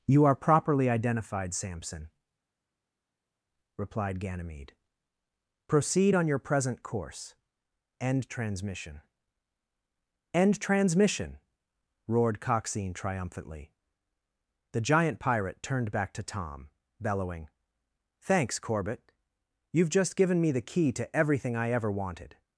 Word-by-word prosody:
"You 145 +4 +8
are 140 -1 +7
properly 155 -2 +4
identified, 110 -6 -2
Samson," 85 -4 -7 1.7
replied 100 -2 -5
Ganymede. 85 -8 -10 0.9
"Proceed 185 +6 +4
on 175 -3 +4
your 140 -2 +1
present 135 -5 -1
course. - - -9 0.6
End 130 -1 -1
transmission." 95 - -7 1.3
"End 190 +3 +4
transmission!" 195 - +2 0.7
roared 115 -2 +1
Coxine 110 -5 -2
triumphantly. 85 -5 -9 1.0
The 115 - -2
giant 155 +6 +3
pirate 110 -9 -1
turned 125 -6 -2
back 100 -2 -3
to 110 - -8
Tom, 80 -9 -9 0.3
bellowing, 90 -6 -4 0.7
"Thanks, - - +1
Corbett. - - -5 0.6
You've 170 +2 +3
just 190 +1 +2
given 185 -2 +4
me 160 -2 +3
the 125 -3 -1
key 150 -1 0
to 120 +1 -7
everything 145 -6 +2
I 115 0 -1
ever 115 -3 0
wanted." 95 -3 -8
115 Hz, 105 wpm, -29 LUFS, 95-150 Hz, 1.7 s, You